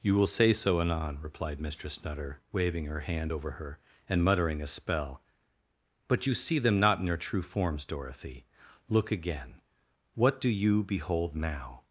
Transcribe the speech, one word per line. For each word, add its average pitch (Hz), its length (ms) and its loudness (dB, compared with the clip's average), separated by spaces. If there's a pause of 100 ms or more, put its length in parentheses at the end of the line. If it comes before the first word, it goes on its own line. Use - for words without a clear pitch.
"You 101 120 4
will 101 120 6
say 113 260 6
so 90 280 2
anon," 78 400 0
replied 76 400 -6
Mistress - 420 -8
Nutter, 73 360 -6 (120)
waving 85 340 0
her 76 160 -4
hand 80 320 -2
over 73 220 -4
her, 73 260 -12 (300)
and 90 140 2
muttering 85 400 2
a 73 40 -6
spell; 71 540 -6 (840)
"but 127 200 0
you 135 100 0
see - 240 -2
them 113 200 4
not 101 200 4
in 92 60 -4
their 87 120 0
true 92 240 -4
forms, 82 440 -2
Dorothy. 65 600 -10 (440)
Look 107 220 2
again 80 500 -4 (540)
what 127 260 2
do 131 80 2
you 104 340 2
behold 85 520 -2
now?" 76 560 -6